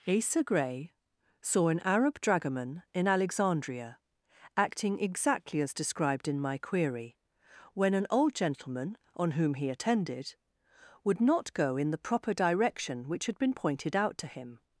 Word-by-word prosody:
Asa 225 - +3
Gray 140 - -1 0.5
saw 180 -5 +4
an 165 0 +2
Arab 215 +11 +3
dragoman 145 - 0
in 180 +1 0
Alexandria 180 - 0 0.6
acting 200 0 +1
exactly 205 - 0
as 140 -2 -3
described 150 -3 -1
in 145 -1 -1
my 135 -1 -2
query, 135 - -3 0.6
when 195 0 +3
an 195 +1 +1
old 280 +5 +4
gentleman, 140 - -4 0.2
on 175 -1 0
whom 155 -1 +1
he 140 0 -3
attended, 155 - -1 0.7
would 200 +1 +1
not 305 +8 +3
go 140 -6 0
in 145 +2 0
the 160 - -3
proper 235 -2 -1
direction 175 - +1
which 170 +8 -3
had 230 - -3
been 265 -1 +2
pointed 155 - -3
out 205 +1 +1
to - - -6
him. 125 -5 -13
170 Hz, 150 wpm, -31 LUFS, 140-200 Hz, 0.7 s, saw